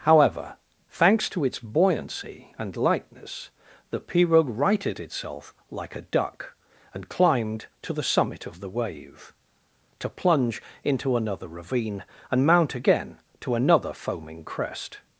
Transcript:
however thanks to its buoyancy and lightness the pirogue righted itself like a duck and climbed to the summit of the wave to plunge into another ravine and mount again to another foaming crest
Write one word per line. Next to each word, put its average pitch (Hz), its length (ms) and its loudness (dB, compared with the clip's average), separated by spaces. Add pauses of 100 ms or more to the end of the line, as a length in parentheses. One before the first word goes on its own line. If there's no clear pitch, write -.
however 127 540 4 (320)
thanks 208 400 4
to 156 160 -2
its - 140 -2
buoyancy 117 960 -2
and 104 180 -6
lightness - 760 -4 (400)
the 110 80 -4
pirogue 165 500 4
righted 123 500 0
itself 76 540 -10 (160)
like 90 260 -10
a - 60 -8
duck - 540 -2 (360)
and 101 160 -10
climbed 117 600 2 (160)
to - 100 -6
the 151 80 -4
summit 117 460 -2
of 87 140 -12
the 98 80 -8
wave 80 680 -8 (640)
to 113 100 -6
plunge 139 540 0 (200)
into 135 320 0
another 107 320 -2
ravine 101 580 -4 (260)
and 131 160 4
mount 170 280 4
again 120 440 0 (220)
to 123 120 -2
another 123 400 4
foaming 80 500 -8
crest - 580 -8 (180)